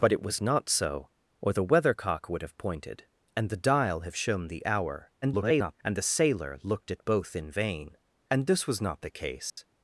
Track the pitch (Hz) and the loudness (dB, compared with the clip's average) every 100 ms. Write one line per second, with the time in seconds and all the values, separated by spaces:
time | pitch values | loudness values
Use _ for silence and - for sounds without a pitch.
0 | 113 110 101 107 107 143 - - 78 71 | 4 4 0 -2 2 0 2 0 0 -4
1 | - _ _ _ 104 101 92 165 151 - | -10 _ _ _ 0 0 4 6 6 0
2 | 92 80 - 85 78 - 104 80 - - | -2 -2 -4 -6 -6 -6 -6 -6 -8 -14
3 | _ _ _ - 107 101 131 143 117 82 | _ _ _ -4 -2 0 2 4 2 0
4 | 87 - - 98 82 82 - 104 85 71 | -4 -4 -2 -2 -2 -4 -2 0 -2 -6
5 | - _ 135 101 101 156 87 _ - 101 | -12 _ 0 2 2 2 0 _ -4 -2
6 | - - 156 107 71 69 95 104 - 92 | 0 2 2 2 -4 -8 -4 -4 -4 -6
7 | - 107 87 87 76 98 107 82 76 - | 0 0 0 -8 -6 -2 -2 -4 -8 -16
8 | _ _ _ 131 135 185 - 107 101 76 | _ _ _ 0 2 2 0 -2 -2 -4
9 | 78 - 73 64 - - _ _ | -10 -8 -8 -6 -12 -14 _ _